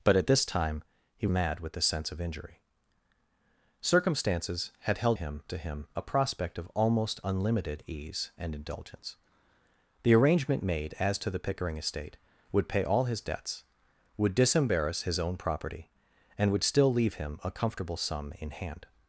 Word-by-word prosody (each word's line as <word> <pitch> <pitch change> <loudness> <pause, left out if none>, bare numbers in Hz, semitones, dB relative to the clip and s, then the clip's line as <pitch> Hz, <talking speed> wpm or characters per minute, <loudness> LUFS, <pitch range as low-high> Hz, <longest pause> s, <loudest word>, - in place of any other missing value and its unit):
But 100 -2 +7
at 95 - +2
this 135 0 +6
time 80 -3 -2 0.3
he - - -1
mad 90 -3 +1
with 80 -1 -9
the 90 - -8
sense 80 -2 +3
of 80 - -9
injury. 80 -2 -8 1.2
Circumstances 135 - +2
had - - 0
held 115 -1 +2
him 75 -6 -6
to 90 - -4
him 75 -3 -8
a - - -4
prospect 135 -12 -1
of 85 +1 -8
almost 110 0 +2
unlimited 95 -4 -1
ease 80 -1 -6
and 85 -3 -6
indulgence. 75 +3 -10 0.9
The 115 -1 +8
arrangement 140 +1 +5
made 80 -5 -2
as 100 +2 +2
to - - -3
the 90 - -3
Pickering 90 -5 -4
estate 80 - -5 0.4
would - - +2
pay - - +1
all 130 - +3
his 115 -3 -2
debts, - - -6 0.5
would 105 -3 +2
disembarrass 125 - +4
his 90 0 -1
own 85 +1 -2
property, 80 -3 -5 0.5
and 105 -1 +3
would 100 - +1
still 135 -2 +6
leave 115 -4 +2
him 75 0 -7
a 90 - -3
comfortable 95 -6 -3
sum 75 -4 -3
in 75 -1 -8
hand. - - -10
90 Hz, 165 wpm, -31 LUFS, 80-110 Hz, 1.2 s, The